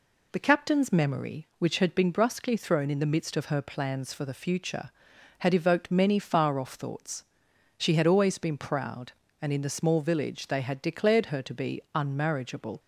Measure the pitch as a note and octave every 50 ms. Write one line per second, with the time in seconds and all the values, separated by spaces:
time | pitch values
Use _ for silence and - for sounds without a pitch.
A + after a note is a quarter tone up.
0 | _ _ _ _ _ _ - F3 - - D4 D4 - - D4+ C#4+ C4+ - G3 E3
1 | D3 C#3 C3 B2+ A#2+ A#2 A2 D#3 - _ _ _ F3 E3 - - G3 E3+ - -
2 | F#3+ F3+ D#3+ - A3 B3 - - - - A#3+ G3+ - - F3+ D3 C#3 C#3+ D3 C#3+
3 | D3+ D3+ D3+ E3 - - - D#3+ C#3+ - D3+ C#3+ - - - - C#3 C3+ C3+ C3+
4 | C3 - - - F#3+ D3 B2 - - F3+ F3+ F3+ - - - - - C3+ _ _
5 | _ _ _ - - - _ _ - F3+ F3+ F3+ D#3 F3+ F3 F3 - - F3+ F3+
6 | F#3+ G3 G#3 G#3 - - - E3+ D#3 D3 C#3 C3+ B2+ - - - - A#2+ A2+ -
7 | _ - - - _ _ _ _ _ _ _ _ _ _ _ _ - - D#3+ D#3+
8 | D#3 E3 F3+ G3+ G3+ F#3+ F#3 - - E3 D3+ C3+ - - D3+ C#3 C3 A#2+ A#2 A#2+
9 | B2+ - _ _ _ _ _ _ D#3 D3 C#3+ C#3+ C#3 C#3+ - - - E3 E3 D#3+
10 | C#3+ E3 E3+ D3+ B2+ A#2+ - - - - D3 C3+ B2+ B2 C#3 C#3 - E3+ - -
11 | - G#3+ A3 A3+ G#3+ - D#3 C3+ B2+ - B2 - C3+ B2+ C3 - _ _ - D#3+
12 | C#3+ C#3+ C3+ C#3 D3+ D#3+ D#3 C3 B2+ - - C#3 - A2 G2+ C3 _